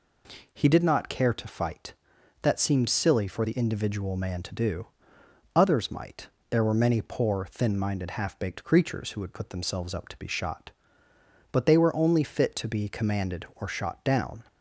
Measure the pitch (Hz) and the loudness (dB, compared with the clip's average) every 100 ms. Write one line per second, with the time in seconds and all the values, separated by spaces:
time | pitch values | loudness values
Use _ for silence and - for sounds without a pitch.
0 | _ _ - - - - 143 165 170 139 | _ _ -20 -20 -20 0 4 4 4 0
1 | - - 127 - - - 85 - - - | -2 0 0 0 -8 -6 -6 -6 -18 -20
2 | _ _ _ _ 147 - - 139 117 - | _ _ _ _ -2 0 2 2 2 2
3 | 175 123 98 - 110 117 117 107 107 101 | 2 2 0 -2 -2 0 -2 0 -2 -2
4 | 98 92 95 90 - - 117 85 - _ | -4 -4 -4 -4 -8 -2 -2 -2 -10 _
5 | _ - _ _ _ 160 196 135 - - | _ -20 _ _ _ 2 4 2 -2 -10
6 | - - - _ _ 117 110 110 120 113 | -12 -16 -20 _ _ 0 2 4 4 2
7 | - - 113 98 92 - 120 101 98 98 | -2 -2 0 0 -4 -2 0 0 -2 -4
8 | 90 - 98 - 95 - - 170 - - | -6 -4 -6 -4 -6 -6 2 4 4 -6
9 | - - 95 - - 90 - 92 90 90 | -8 -8 -8 -8 -8 -6 -6 -6 -4 -8
10 | - - 90 - 90 - - _ _ _ | -10 -14 -8 -6 -6 -8 -14 _ _ _
11 | _ _ _ _ _ 127 - 160 165 160 | _ _ _ _ _ 0 6 6 6 4
12 | 160 170 147 - 127 - 113 110 104 - | 2 2 0 0 0 -2 -4 -4 -4 -2
13 | 107 104 95 87 - - 101 - 95 - | 0 0 -2 -4 -10 -10 -8 -4 -6 -4
14 | - 135 71 113 - _ | 0 0 0 -10 -18 _